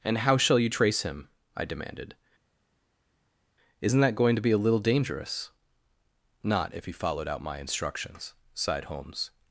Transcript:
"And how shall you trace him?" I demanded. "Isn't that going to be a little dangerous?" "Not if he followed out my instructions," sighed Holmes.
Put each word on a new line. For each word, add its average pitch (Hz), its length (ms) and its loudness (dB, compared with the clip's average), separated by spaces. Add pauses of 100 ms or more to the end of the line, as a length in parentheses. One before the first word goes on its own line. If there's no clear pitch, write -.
"And 113 160 0
how 135 180 4
shall 127 220 4
you 117 100 2
trace 107 320 2
him?" 71 280 -8 (280)
I 78 80 -4
demanded. - 500 -10 (1600)
"Isn't 123 220 4
that 123 140 2
going 120 200 4
to 113 60 -2
be 117 100 4
a 107 60 6
little 110 220 4
dangerous?" 113 720 -2 (920)
"Not 104 300 0
if 85 120 -10
he 92 60 -8
followed 78 360 -4
out 73 140 -6
my 73 160 -6
instructions," - 760 -8 (200)
sighed 73 300 -4
Holmes. - 480 -10 (180)